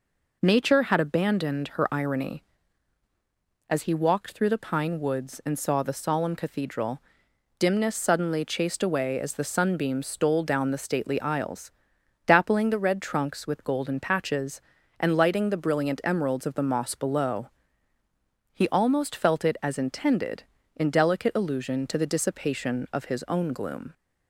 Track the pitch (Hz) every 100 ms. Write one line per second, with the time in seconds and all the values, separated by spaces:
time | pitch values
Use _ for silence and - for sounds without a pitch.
0 | _ _ _ _ 180 220 - 277 254 180
1 | 151 165 196 208 156 143 143 - 151 143
2 | 143 135 135 - _ _ _ _ _ _
3 | _ _ _ _ _ _ - 156 - 160
4 | 160 196 - - 208 220 - 160 160 165
5 | 143 131 131 - - 151 - 143 135 135
6 | - 156 170 165 156 - 139 - 113 135
7 | _ _ _ _ _ _ 180 202 220 -
8 | - 170 170 156 156 - 170 - 196 147
9 | 131 131 151 - 147 - 185 175 139 131
10 | 139 - 151 160 160 139 135 139 - 135
11 | - - 147 147 98 - - _ _ _
12 | _ _ - 170 - 214 220 220 190 190
13 | - 156 143 - - 147 - 135 135 135
14 | - 190 - 143 135 - _ _ _ _
15 | 170 160 165 196 208 190 156 147 143 139
16 | 170 180 139 131 147 143 139 123 120 -
17 | 135 143 135 107 127 _ _ _ _ _
18 | _ _ _ _ _ _ 185 175 240 285
19 | 285 - 170 160 160 - 143 143 131 -
20 | 294 220 58 - - _ _ - 156 156
21 | 160 185 226 220 180 131 127 131 135 156
22 | 151 160 - - 151 131 127 123 - 143
23 | - 123 - 175 170 123 92 67 - _
24 | _ _